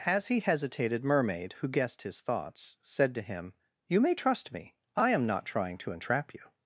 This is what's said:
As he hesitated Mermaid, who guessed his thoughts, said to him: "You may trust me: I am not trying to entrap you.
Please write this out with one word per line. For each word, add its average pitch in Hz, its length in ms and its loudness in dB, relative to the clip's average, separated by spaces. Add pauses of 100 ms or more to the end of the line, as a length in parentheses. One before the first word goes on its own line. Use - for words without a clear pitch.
As 196 220 0
he 247 120 2
hesitated 131 640 0
Mermaid, 110 560 2
who - 80 -2
guessed 131 340 -2
his 98 200 -8
thoughts, - 600 -4
said 135 340 2
to 113 60 -2
him: 92 320 -8 (340)
"You 185 140 4
may 339 140 4
trust - 360 -2
me: - 240 -10 (200)
I 226 160 4
am 147 160 2
not 98 180 0
trying 92 340 -2
to - 120 -6
entrap 120 420 -2
you. - 80 -18 (240)